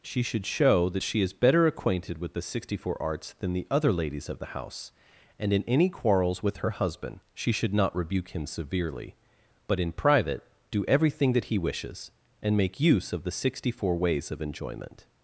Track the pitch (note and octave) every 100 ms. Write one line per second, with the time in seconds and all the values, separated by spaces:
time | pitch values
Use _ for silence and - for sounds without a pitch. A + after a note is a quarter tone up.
0 | - B2+ A#2+ A2 G2 - C#3 F#2+ F2+ F#2
1 | - A2 F#2 - B2 E3 E3 - - F#2
2 | - D#2+ E2+ G#2 - A#2 - G2 F#2 -
3 | D#2 D#2 - - F#2 F2+ - C#3+ D3 F2
4 | D#2 C#2+ - C#2 - - G#1+ - - _
5 | _ _ _ _ G#2 G2+ - C3 F3+ -
6 | A2+ F#2+ F2+ F#2 G#2 - - - F#2 -
7 | B1 G#1+ _ - - G#2+ A2 G#2 G2 F2+
8 | E2 F#2+ F2 E2+ D2 - D2 F2+ E2 B1+
9 | G#1+ - _ _ _ _ - F#2 E2+ -
10 | C#3+ C#3+ D2+ C2+ _ _ _ G#2 - C#3+
11 | D#3 - C3+ B2 - G#2 E2 - B1+ -
12 | - _ _ _ G#2+ G#2 F#2+ - E3 G#2+
13 | - E2+ F#2 - C3 - B2 - F#2+ F2
14 | F2 D2+ - D2 D2+ D2 C2 A1 G1+ -
15 | _ _